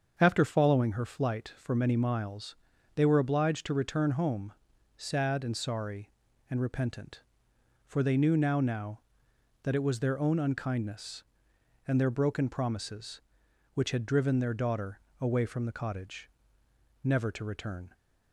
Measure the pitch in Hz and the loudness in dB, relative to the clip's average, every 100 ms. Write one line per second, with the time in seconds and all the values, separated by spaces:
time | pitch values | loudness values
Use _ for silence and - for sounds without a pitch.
0 | _ _ 175 - 147 - 147 135 120 101 | _ _ 4 6 2 6 6 6 2 -2
1 | 120 - 131 110 - - - 120 123 117 | -6 -2 -2 -2 -10 -16 -2 0 2 2
2 | 120 117 101 104 - - _ _ _ - | 2 0 -4 -10 -14 -18 _ _ _ 0
3 | 151 151 131 147 156 156 - 139 135 156 | 4 4 2 2 0 -2 -2 -2 -2 0
4 | 151 131 170 110 101 - _ _ _ _ | 0 0 0 -2 -8 -16 _ _ _ _
5 | - 143 135 139 127 113 - 113 104 101 | -6 -2 0 -2 -4 -4 -4 -4 -4 -8
6 | 104 _ _ _ _ 123 123 - 123 107 | -12 _ _ _ _ -2 -2 -2 -4 -4
7 | 104 - _ _ _ _ _ _ _ 143 | -16 -18 _ _ _ _ _ _ _ 0
8 | 131 131 151 160 143 143 131 113 104 107 | 2 4 4 4 2 2 0 -2 -6 -10
9 | _ _ _ _ _ _ - 139 139 120 | _ _ _ _ _ _ -2 0 0 0
10 | 135 135 147 165 143 131 131 127 104 104 | -2 0 2 2 0 -2 -2 -2 -2 -8
11 | - - _ _ _ _ _ _ - 131 | -14 -16 _ _ _ _ _ _ 0 2
12 | 131 123 143 143 135 - 123 107 - 107 | 2 2 0 2 -2 -2 -2 -4 -6 -12
13 | - - _ _ _ _ _ - 127 127 | -14 -18 _ _ _ _ _ -2 0 -2
14 | 110 139 135 131 123 113 123 110 98 98 | 2 2 4 2 2 0 -2 -2 -6 -10
15 | _ _ 127 123 117 127 117 - 113 95 | _ _ 0 0 0 -2 -4 -4 -6 -6
16 | 98 - - _ _ _ _ _ _ _ | -10 -16 -20 _ _ _ _ _ _ _
17 | 131 135 110 - 107 104 113 90 90 _ | 0 0 0 -6 -8 -6 -8 -8 -10 _
18 | _ _ _ | _ _ _